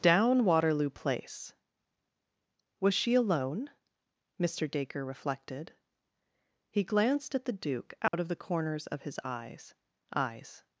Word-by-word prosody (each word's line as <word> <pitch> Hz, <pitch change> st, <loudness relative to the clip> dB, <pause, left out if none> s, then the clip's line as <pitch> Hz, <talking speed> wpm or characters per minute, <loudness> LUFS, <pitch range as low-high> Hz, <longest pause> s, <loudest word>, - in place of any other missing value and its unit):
"Down 225 Hz, +8 st, +7 dB
Waterloo 160 Hz, -4 st, +4 dB
Place." -, -, -5 dB, 1.3 s
"Was 195 Hz, 0 st, +4 dB
she 235 Hz, -, +3 dB
alone?" 200 Hz, -, +2 dB, 0.7 s
Mister 170 Hz, -2 st, 0 dB
Dacre 140 Hz, -2 st, -4 dB
reflected. 135 Hz, +2 st, -6 dB, 1.0 s
He 205 Hz, -, +2 dB
glanced 240 Hz, +9 st, +2 dB
at 260 Hz, -, -1 dB
the 245 Hz, -, -1 dB
Duke 145 Hz, -, -5 dB
out 170 Hz, -, +1 dB
of 175 Hz, -, -1 dB
the 175 Hz, -, -2 dB
corners 160 Hz, -4 st, -3 dB
of 145 Hz, -1 st, -7 dB
his 145 Hz, -, -6 dB
eyes 120 Hz, -3 st, -9 dB, 0.4 s
eyes. -, -, -4 dB
165 Hz, 120 wpm, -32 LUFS, 140-205 Hz, 1.3 s, Down